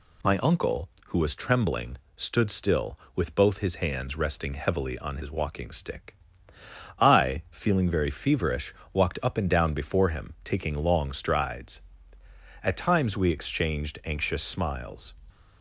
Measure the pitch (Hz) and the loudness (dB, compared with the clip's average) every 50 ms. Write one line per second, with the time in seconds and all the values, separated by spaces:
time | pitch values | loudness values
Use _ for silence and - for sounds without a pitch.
0 | _ _ - - - 98 98 - - 147 175 - - - 57 - - - _ - | _ _ -20 -2 2 2 2 4 4 2 2 2 2 0 0 -2 -4 -8 _ -20
1 | _ - - 87 78 73 - - - - 123 127 113 82 64 60 60 58 62 - | _ -2 0 0 2 0 0 -4 0 2 2 2 2 0 0 -2 -6 -8 -12 -14
2 | _ _ _ - - - - 120 113 101 - - - 104 87 67 57 53 - _ | _ _ _ -4 -4 0 2 2 2 2 0 0 2 2 2 2 0 -4 -10 _
3 | - - _ - 85 - - - 101 104 98 - 98 92 - - 87 78 67 65 | -20 -8 _ -4 -4 -2 4 4 4 4 4 0 -2 -4 -2 -2 -2 -2 -2 -4
4 | 65 67 71 80 78 76 - - - 71 67 69 - - 87 71 67 65 64 - | -6 -6 -4 -2 -2 -2 -2 -4 -4 -6 -6 -2 -4 -2 -2 -2 -4 -4 -6 -6
5 | - 73 71 67 65 73 76 78 76 71 - - 62 50 - - - - - - | -8 -8 -6 -6 -8 -6 -4 -4 -4 -4 -4 -10 -10 -6 -6 -6 -6 -6 -10 -10
6 | _ - - _ - - _ _ _ - - - - - - - - - - - | _ -20 -20 _ -20 -20 _ _ _ -20 -20 -20 -20 -18 -18 -16 -18 -18 0 4
7 | 117 135 135 95 69 64 67 - - - - - - 110 98 95 92 87 82 80 | 6 6 8 6 6 2 -2 -4 -8 -12 -16 -4 0 2 4 4 4 2 2 2
8 | 73 73 71 - - 135 147 120 85 71 64 64 - - - - - - - 95 | 0 0 -2 -2 0 0 2 2 2 -2 -2 -2 -4 -8 -10 -16 -20 -4 2 2
9 | 92 90 - - - 127 - 113 101 87 87 85 82 80 73 73 73 - - 95 | 2 2 0 -2 -4 -2 -2 0 0 2 4 4 4 2 0 -2 -4 -2 2 2
10 | 95 85 80 65 53 - - - - - 104 92 - 80 73 73 76 85 87 80 | 2 2 0 -4 -8 -12 -16 -14 -4 -4 -4 -2 -2 -4 -4 0 2 2 2 2
11 | 73 71 71 - - - 76 76 71 65 58 60 60 - - - - - - - | 2 -2 -2 -2 0 0 0 0 0 -2 -6 -10 -8 -8 -8 -8 -10 -20 -20 -20
12 | - - - - - - - - - - - - - 104 90 - - 175 180 165 | -20 -20 -20 -20 -20 -20 -20 -20 -20 -20 -20 -4 -2 -2 -2 0 2 4 4 4
13 | 135 107 - 104 92 87 80 73 - - - - 82 80 78 73 73 73 - - | 4 2 2 2 2 2 2 2 -2 -2 0 0 0 0 0 -2 -4 -4 -6 -8
14 | - 80 76 73 - - 80 71 - - - - 87 76 67 62 58 52 50 - | -6 -6 -4 -4 -2 -2 -2 0 0 0 0 0 -2 -2 -2 -6 -8 -10 -4 -2
15 | - - - - - - - - - _ - - | -2 -2 -4 -10 -20 -20 -20 -20 -20 _ -20 -20